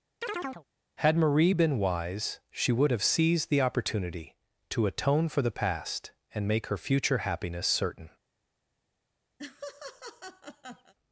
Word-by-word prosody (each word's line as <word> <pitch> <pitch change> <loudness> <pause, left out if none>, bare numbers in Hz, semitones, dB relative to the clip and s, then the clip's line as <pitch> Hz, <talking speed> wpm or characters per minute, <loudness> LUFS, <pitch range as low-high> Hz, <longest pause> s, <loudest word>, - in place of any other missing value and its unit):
Had 155 +2 +5
Marie 160 +2 +5
been 165 -7 +3
wise 90 0 -2
she - - 0
would 130 +4 +3
have 115 -5 -1
seized 165 +4 +3
the 145 -2 +4
opportunity 95 - -3 0.3
to 115 - +1
atone 145 - +1
for 150 -2 0
the 120 - 0
past 95 -7 -4 0.2
and 105 -1 -4
make 110 +1 0
her 105 - -2
future 135 - +1
happiness 85 -3 -4
certain. 80 0 0
115 Hz, 115 wpm, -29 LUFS, 95-150 Hz, 0.3 s, Had